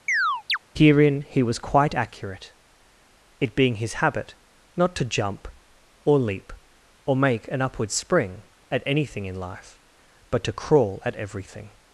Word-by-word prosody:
Herein 150 -2 +7
he 140 -3 0
was 120 -1 -1
quite 145 +1 +2
accurate; 95 -2 -6 0.9
it 105 - -2
being 130 -4 +3
his 110 -2 -5
habit, - - -1 0.4
not 180 +1 +2
to 145 - -1
jump, 100 -3 -4 0.6
or 145 -1 +6
leap, 105 -7 -4 0.5
or 135 -2 +2
make 130 -5 +1
an 135 -3 -3
upward 120 -5 -4
spring, 110 - 0 0.3
at 130 -3 -1
anything 140 -8 -2
in 95 0 -9
life, 90 -1 -13 0.5
but - - -1
to - - -3
crawl 100 0 +2
at 120 -2 -3
everything. 105 0 -11
120 Hz, 140 wpm, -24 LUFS, 105-140 Hz, 0.9 s, Herein